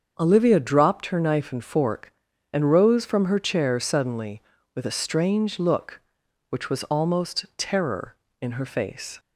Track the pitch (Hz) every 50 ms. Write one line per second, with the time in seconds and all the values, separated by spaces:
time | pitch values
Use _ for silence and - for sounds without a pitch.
0 | _ _ _ - 165 165 196 220 226 240 220 165 123 113 139 147 147 170 202 -
1 | - - 185 170 165 156 151 151 139 - 131 120 113 - - 156 143 113 107 -
2 | - - _ _ _ _ _ _ _ _ - 147 147 143 151 175 202 226 233 240
3 | - - - 202 196 180 202 196 - - - 175 147 131 123 123 - - - 147
4 | 131 127 120 113 110 104 104 107 _ _ _ _ _ _ _ 131 - 117 - -
5 | - - - 160 170 185 202 214 214 208 - - 175 175 147 98 - - - -
6 | _ _ _ _ _ _ _ _ _ _ - 127 - - 139 131 - - 151 151
7 | 160 170 175 175 175 - - - - _ _ - - - - 196 175 135 104 87
8 | - - _ _ _ _ _ _ - 123 120 131 135 - - 131 104 92 - -
9 | - - - - _ _ _